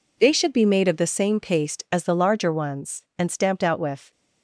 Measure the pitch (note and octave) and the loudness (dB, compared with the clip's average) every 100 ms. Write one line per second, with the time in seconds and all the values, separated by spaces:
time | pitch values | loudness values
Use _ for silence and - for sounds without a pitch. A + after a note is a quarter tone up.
0 | _ _ B3 D#4 E4+ B3+ G#3+ F#3+ F#3 D#3+ | _ _ 4 4 0 2 4 4 2 0
1 | E3+ - G3+ G#3+ - E3+ D3 - - F3+ | -2 0 -2 -2 0 -2 0 -6 -4 -4
2 | - F3 F#3 A3 F3 D#3 D3 C#3 D3 - | 0 2 2 2 0 -2 -4 -8 -10 -14
3 | _ - F3 - F#3+ F#3+ F3 D#3+ D3+ C#3 | _ -4 -4 0 0 0 0 0 -4 -6
4 | - _ _ _ | -14 _ _ _